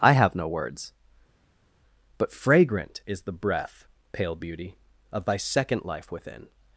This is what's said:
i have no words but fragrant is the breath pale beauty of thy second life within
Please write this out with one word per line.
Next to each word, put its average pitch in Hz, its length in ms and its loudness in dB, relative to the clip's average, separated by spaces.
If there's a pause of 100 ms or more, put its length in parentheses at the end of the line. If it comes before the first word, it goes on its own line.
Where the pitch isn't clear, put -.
i 131 100 10
have 123 200 4
no 85 140 -4
words 78 460 -8 (1200)
but - 160 -2
fragrant 131 720 2
is 98 140 -8
the - 100 -10
breath 90 560 -4 (240)
pale 85 260 -4
beauty 85 400 -12 (360)
of 107 100 -4
thy 101 140 0
second 131 480 -2
life 80 260 -10
within - 380 -14 (280)